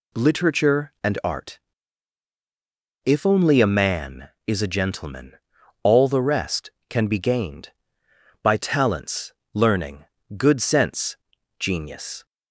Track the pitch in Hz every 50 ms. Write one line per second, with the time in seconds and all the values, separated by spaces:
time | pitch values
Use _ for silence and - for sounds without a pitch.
0 | _ _ _ 113 120 151 156 - 175 165 147 - 156 143 143 147 147 - _ _
1 | - 104 101 - - 87 78 67 _ - - _ _ _ _ _ _ _ _ _
2 | _ _ _ _ _ _ _ _ _ _ _ _ _ _ _ _ _ _ _ _
3 | _ 127 143 143 - 196 196 190 180 160 147 127 110 101 101 101 98 95 92 80
4 | 71 67 67 65 - - _ _ _ - 110 95 107 95 90 98 95 98 95 -
5 | - 76 67 65 64 65 - _ _ _ _ _ _ _ _ _ _ 101 110 123
6 | 135 131 135 131 123 139 147 123 76 - - - _ - _ _ _ _ - 123
7 | 110 104 107 98 - 117 123 123 104 78 69 71 - - _ _ _ _ _ _
8 | _ _ _ _ _ _ _ _ _ 110 110 107 - - - 143 139 120 90 71
9 | - - - - - - _ _ _ _ _ 104 113 113 104 92 80 71 71 71
10 | 73 _ _ _ _ _ 107 92 131 143 147 127 - - 156 143 113 73 - -
11 | - - - _ _ _ _ _ _ _ _ _ - 98 92 82 78 73 - -
12 | - - - - _ _ _ _ _ _